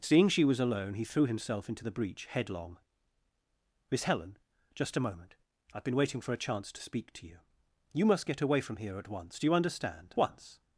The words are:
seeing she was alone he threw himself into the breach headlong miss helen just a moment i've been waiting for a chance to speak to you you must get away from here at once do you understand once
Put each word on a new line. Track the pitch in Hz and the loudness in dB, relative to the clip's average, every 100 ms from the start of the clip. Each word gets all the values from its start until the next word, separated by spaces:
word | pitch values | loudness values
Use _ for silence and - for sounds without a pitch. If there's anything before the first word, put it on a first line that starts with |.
seeing | - 156 196 | 8 8 8
she | 180 | 6
was | 143 123 | 4 4
alone | 123 104 98 | 2 0 -4
he | 101 | -6
threw | 113 151 | -2 2
himself | 139 110 - 104 - | 2 0 -2 -4 -4
into | 110 | -6
the | 113 | -6
breach | 101 104 - - | -4 -4 -6 -6
headlong | 131 104 92 85 85 _ _ _ _ _ _ _ _ _ _ _ | -4 -4 -6 -8 -14 _ _ _ _ _ _ _ _ _ _ _
miss | 131 | -2
helen | - 127 85 101 _ _ _ | 0 -2 -2 -16 _ _ _
just | - 123 143 | -6 -4 -2
a | |
moment | 123 87 87 - _ _ _ | -2 -4 -16 -20 _ _ _
i've | 107 | -8
been | 139 123 | -2 0
waiting | 143 127 | 0 -2
for | - | -4
a | 120 | -4
chance | - 107 95 | -2 -4 -6
to | - | -14
speak | - 120 - | -8 -8 -8
to | - 85 | -18 -18
you | 85 _ _ _ _ _ | -20 _ _ _ _ _
you | 143 | 2
must | 214 190 | 4 4
get | - 139 | 0 -2
away | 139 143 | 2 2
from | - 110 | 0 -8
here | 107 95 | -6 -8
at | 101 | -8
once | 101 85 - | -8 -8 0
do | 151 | 2
you | |
understand | 175 170 - 110 80 90 - | 4 2 -2 -6 -6 -6 0
once | - - - - _ | 0 -2 -20 -20 _